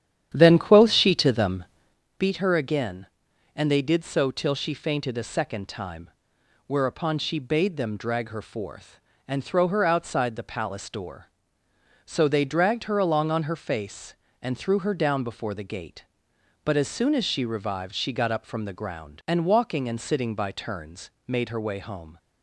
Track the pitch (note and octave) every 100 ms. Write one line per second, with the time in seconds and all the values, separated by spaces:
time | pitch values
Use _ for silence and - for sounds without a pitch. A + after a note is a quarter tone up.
0 | _ _ _ C#3 E3 E3+ - G#3 A3 -
1 | G3+ F3 C#3 A2+ G2+ F#2+ - _ _ _
2 | _ _ F#3+ F#3 F#3+ E3+ C3 D3 A2+ F#2
3 | G2+ _ _ _ _ - D3+ C#3+ C3+ E3
4 | - E3+ C3+ - D#3 C#3 - C#3+ D#3+ D3
5 | C#3 A#2 A2 - D3+ G#2+ G2 - F#2+ E2
6 | E2+ _ _ _ _ _ - C#3+ C3 -
7 | E3 D#3 - D#3+ B2+ D#3 G3 D3+ A2+ G#2
8 | A#2 A#2 A2+ A2 - A#2 F2+ - - -
9 | _ _ - C#3 - F3+ F3+ G#3 F3+ E3+
10 | - D3 B2 A2+ - - G#2+ G2 - G#2+
11 | F2 C#2 - _ _ _ _ _ _ _
12 | - - D3+ C#3+ C#3 D#3 F#3 A#3 - G#3
13 | F#3 D3+ D#3 D#3+ D3+ E3 - A#2+ G2+ -
14 | - - _ _ B2+ B2 - G3 F#3+ F3+
15 | D3+ C#3 A#2+ - A2 G2 G2 G2+ D#2+ -
16 | _ _ _ _ _ _ - D3 C#3 -
17 | B3+ D4+ F#3+ - A#2+ A2+ G#2 F#2+ F#2 -
18 | - B2+ A#2 A2 - A2+ G#2 F#2 G#2 E2
19 | D2+ D2+ - E3+ E3 A3 A#3 D#3 B2 A2+
20 | - C#3 A#2+ G#2+ G2+ - - F#2+ D#2 E2+
21 | - _ - B2 A2+ A#2 G#2+ G2 G#2 F#2+
22 | D#2+ E2 _ _